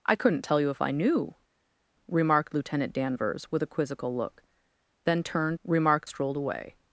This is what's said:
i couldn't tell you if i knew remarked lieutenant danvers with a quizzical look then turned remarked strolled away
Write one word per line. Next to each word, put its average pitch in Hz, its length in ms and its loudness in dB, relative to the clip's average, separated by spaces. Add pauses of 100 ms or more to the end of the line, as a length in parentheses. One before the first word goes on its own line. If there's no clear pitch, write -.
i 220 100 4
couldn't 185 260 2
tell 151 180 2
you 147 100 2
if 139 120 -4
i 139 100 0
knew 190 440 0 (720)
remarked 156 460 2
lieutenant 143 400 -2
danvers 131 580 -4
with 151 100 -2
a 156 60 -4
quizzical 131 480 -4
look - 280 -6 (600)
then 170 180 2
turned 160 400 -2
remarked 160 460 2
strolled 139 320 -4
away 139 380 -6 (160)